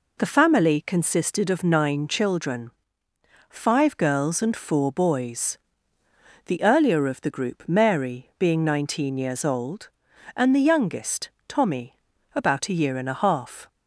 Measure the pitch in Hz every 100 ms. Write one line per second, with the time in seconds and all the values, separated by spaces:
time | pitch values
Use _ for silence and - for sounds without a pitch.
0 | _ - 202 - 330 285 160 151 - 180
1 | 165 175 - - 185 185 180 160 151 143
2 | 147 - 208 180 151 120 113 _ _ _
3 | _ _ _ _ _ - 233 247 294 -
4 | 151 139 143 165 220 226 - 151 139 139
5 | 180 135 123 117 - - _ _ _ _
6 | _ _ - - - 180 196 294 285 160
7 | 139 131 151 - 123 - - 180 226 170
8 | 131 123 - _ 180 160 156 147 143 -
9 | 139 135 131 127 156 127 123 196 - _
10 | _ _ - - 262 277 277 320 202 -
11 | - - - _ - - 185 131 120 _
12 | _ _ _ 285 196 139 - 175 143 131
13 | 131 131 202 151 117 - - _